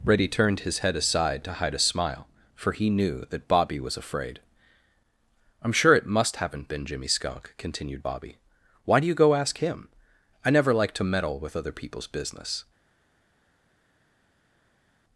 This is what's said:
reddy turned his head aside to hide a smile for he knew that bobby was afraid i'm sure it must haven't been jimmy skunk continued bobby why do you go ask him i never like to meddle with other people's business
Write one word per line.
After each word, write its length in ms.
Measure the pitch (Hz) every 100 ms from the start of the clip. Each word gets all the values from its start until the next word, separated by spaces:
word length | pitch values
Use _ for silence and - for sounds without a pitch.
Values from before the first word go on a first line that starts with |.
reddy 240 | - 104 95
turned 340 | - 107 95
his 180 | 92 -
head 160 | 92
aside 480 | 82 - 85 80 69
to 100 | 90
hide 220 | 85 80
a 40 | 69
smile 480 | - 90 82 65 - _ _
for 160 | - 101
he 180 | - 107
knew 360 | 101 95 65 -
that 180 | 80 _
bobby 320 | 87 85 73
was 180 | 64 -
afraid 420 | - 73 64 - _ _ _ _ _ _ _ _ _ _ _ _
i'm 100 | 117
sure 220 | 110 160
it 120 | 151
must 320 | - 107 117 -
haven't 300 | 82 73 69
been 180 | 76
jimmy 220 | 69 69 65
skunk 460 | - 71 62 - -
continued 460 | 87 - 71 69
bobby 380 | 65 67 - - _ _ _ _
why 160 | - 120
do 60 | 165
you 80 |
go 200 | 156 156
ask 220 | 143 139 -
him 320 | 165 135 - _ _ _ _ _
i 60 | 127
never 220 | 147 135
like 200 | 113 104
to 80 | -
meddle 360 | 95 95 78 71
with 180 | 73 85
other 160 | 76
people's 340 | - 73 - -
business 580 | 76 71 - - - - _ _ _ _ _ _ _ _ _ _ _ _ _ _ _ _ _ _ _ _ _ _ _ _